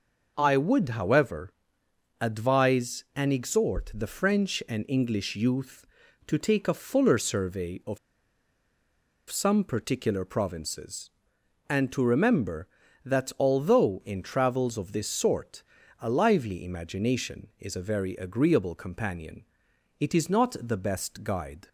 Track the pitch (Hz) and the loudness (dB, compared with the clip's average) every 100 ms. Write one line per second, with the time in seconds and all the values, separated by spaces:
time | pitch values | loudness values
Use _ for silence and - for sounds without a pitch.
0 | _ _ _ - 147 139 165 277 143 113 | _ _ _ 2 4 4 4 2 2 -2
1 | 92 143 135 78 92 _ _ _ _ _ | 4 4 4 -4 -12 _ _ _ _ _
2 | _ _ 117 110 120 135 131 131 123 - | _ _ -4 0 2 4 6 4 0 -10
3 | _ - 139 135 123 220 190 90 - 107 | _ -2 0 0 0 0 2 -2 -4 -8
4 | 107 - 190 202 190 - - 110 - 131 | -8 -2 2 2 0 -4 -4 -6 -2 0
5 | 120 104 - 101 123 131 135 - _ _ | 0 -2 -4 0 0 0 -6 -16 _ _
6 | _ _ - 151 - 214 196 175 - 269 | _ _ -4 -2 2 2 0 -4 0 4
7 | 262 123 - 104 92 95 87 92 - 104 | 4 4 2 -2 -2 -4 -6 -8 -8 -10
8 | _ _ _ _ _ _ _ _ _ _ | _ _ _ _ _ _ _ _ _ _
9 | _ _ - - 196 208 196 113 - 127 | _ _ -10 -2 2 2 2 -4 -2 -2
10 | 120 98 92 120 98 87 76 - 76 - | 0 -2 -2 -2 -2 -4 -10 -10 -12 -16
11 | - _ _ _ _ _ _ 143 131 131 | -16 _ _ _ _ _ _ 0 0 2
12 | 120 123 226 208 92 80 - _ _ _ | 2 4 4 2 0 -6 -12 _ _ _
13 | 127 131 131 - 135 135 151 247 139 95 | -2 -2 -2 0 2 2 4 4 4 0
14 | - 98 - 135 131 127 127 110 90 107 | -8 -8 -4 0 0 0 -2 -4 -6 -6
15 | 113 - 214 101 - - _ _ - _ | -6 0 0 0 -4 -20 _ _ -20 _
16 | 117 131 226 196 113 92 90 87 82 95 | -2 2 4 4 0 -6 -6 -8 -8 -2
17 | 113 123 - - 98 _ 101 95 92 104 | 0 0 -4 -12 -18 _ -10 -8 -4 -2
18 | 95 - 92 104 160 147 90 82 92 90 | -2 -6 -6 2 4 4 2 -8 -10 -6
19 | 107 87 80 - - _ _ _ _ _ | -6 -6 -12 -16 -20 _ _ _ _ _
20 | 147 170 151 202 247 - 120 107 101 95 | 0 0 2 2 2 -2 -6 -4 -2 -4
21 | - - 101 92 73 78 - | -6 -8 -6 -6 -6 -14 -18